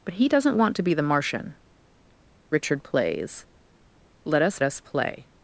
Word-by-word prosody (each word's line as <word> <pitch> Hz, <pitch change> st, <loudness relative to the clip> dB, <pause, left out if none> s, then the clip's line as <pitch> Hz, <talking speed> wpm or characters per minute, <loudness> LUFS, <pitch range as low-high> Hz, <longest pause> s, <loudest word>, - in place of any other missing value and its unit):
But 195 Hz, -, -8 dB
he 250 Hz, +7 st, +4 dB
doesn't 285 Hz, -4 st, +3 dB
want 225 Hz, +1 st, +3 dB
to 195 Hz, -, -1 dB
be 175 Hz, -1 st, +2 dB
the 155 Hz, -2 st, 0 dB
Martian!" 145 Hz, 0 st, -1 dB, 0.9 s
Richard 150 Hz, -2 st, 0 dB
plays. -, -, -3 dB, 0.8 s
Let 150 Hz, -1 st, +2 dB
us 195 Hz, +5 st, +1 dB
us 135 Hz, 0 st, 0 dB
play. -, -, -5 dB
175 Hz, 155 wpm, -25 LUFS, 150-225 Hz, 0.9 s, he